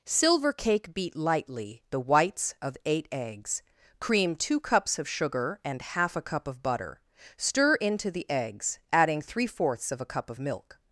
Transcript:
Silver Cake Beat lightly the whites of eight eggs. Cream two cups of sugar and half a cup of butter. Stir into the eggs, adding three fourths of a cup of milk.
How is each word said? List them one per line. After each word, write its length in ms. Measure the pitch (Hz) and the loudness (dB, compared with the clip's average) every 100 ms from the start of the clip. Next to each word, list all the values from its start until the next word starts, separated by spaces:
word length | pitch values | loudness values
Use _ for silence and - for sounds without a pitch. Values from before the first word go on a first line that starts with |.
Silver 460 | - - 320 339 285 | -2 2 4 4 2
Cake 440 | - 226 208 196 | 0 2 2 0
Beat 200 | 175 180 | -6 -6
lightly 680 | - 156 160 - 123 104 117 _ | -2 0 0 -2 -10 -10 -12 _
the 80 | 135 | -4
whites 560 | 127 147 175 - - - | 4 4 4 -2 -8 -6
of 140 | 139 131 | -8 -4
eight 240 | - 156 151 | -2 -2 -2
eggs. 520 | 139 117 104 104 - _ _ _ _ | -6 -6 -10 -8 -8 _ _ _ _
Cream 380 | - 214 180 160 | 0 2 2 0
two 240 | - 294 | 0 -2
cups 360 | - 220 - - | 4 2 2 -4
of 120 | 147 | -4
sugar 500 | - 151 131 123 202 | -2 -2 0 -4 -4
and 180 | 147 131 | -6 -8
half 320 | - 180 175 | -6 -2 -2
a 60 | 170 | -2
cup 260 | - 156 - | -4 -6 -6
of 160 | 127 | -4
butter. 380 | 131 120 80 - _ _ - - | -2 -2 -4 -12 _ _ -20 -6
Stir 380 | - 262 285 | -2 4 4
into 340 | 311 208 208 208 | 4 0 -2 -4
the 160 | 175 - | -6 -2
eggs, 480 | 139 113 104 - - _ | -2 -2 -6 -8 -8 _
adding 280 | 165 160 151 | 6 6 2
three 260 | - 226 240 | -4 -2 -2
fourths 440 | - 156 117 - | 0 0 0 -6
of 100 | 127 | -6
a 80 | 127 | -4
cup 220 | 135 - | -6 -6
of 80 | - | -8
milk. 400 | 139 98 _ - _ | -6 -6 _ -20 _